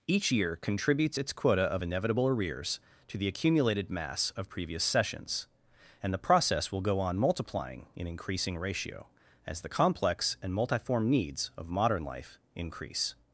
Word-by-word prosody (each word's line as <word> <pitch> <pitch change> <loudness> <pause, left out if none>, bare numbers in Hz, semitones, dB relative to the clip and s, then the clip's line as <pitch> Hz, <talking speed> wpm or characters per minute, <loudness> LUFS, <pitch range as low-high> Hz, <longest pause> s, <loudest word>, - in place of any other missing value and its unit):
Each 200 +1 +3
year 100 -9 +2
contributes 140 - +1
its 140 -1 -2
quota 95 -1 +3
of 95 -1 0
inevitable 110 +9 +1
arrears 105 - -1 0.3
to - - -8
the 100 0 0
accumulated 115 - +2
mass 85 -7 -1
of 95 - -7
previous 85 -4 -3
Sessions, - - +1 0.5
and 95 -1 -2
the 95 - -2
process 180 - +4
will 95 -1 -3
go 100 0 +1
on 90 -1 -1
multiplying 65 -9 -1
in 85 - -7
increasing 90 +1 -3
ratio 95 +2 -5 0.4
as - - -6
the - - -10
complex - - +2
and 95 -1 -5
multiform 120 +1 +1
needs 105 - +1
of 80 +1 -11
modern 100 0 +2
life 65 -3 -11 0.2
increase. 85 -1 -3
95 Hz, 155 wpm, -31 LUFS, 85-120 Hz, 0.5 s, process